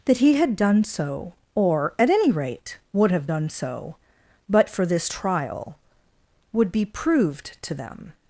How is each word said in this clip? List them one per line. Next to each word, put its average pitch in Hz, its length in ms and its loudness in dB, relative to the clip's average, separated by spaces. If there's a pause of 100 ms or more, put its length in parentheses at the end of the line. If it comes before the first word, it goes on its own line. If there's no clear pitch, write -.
That 254 120 4
he 285 160 6
had 277 220 2
done 208 280 2
so, 143 500 -6 (200)
or, 160 460 2
at 254 100 6
any 392 220 4
rate, 143 480 -6 (120)
would 202 200 2
have 143 160 -2
done 156 240 -4
so, 127 480 -10 (520)
but 208 200 4
for 180 180 -2
this 170 240 -2
trial, 160 720 -6 (760)
would 220 180 2
be 214 140 0
proved 208 800 -2
to - 120 -8
them. - 380 -12 (180)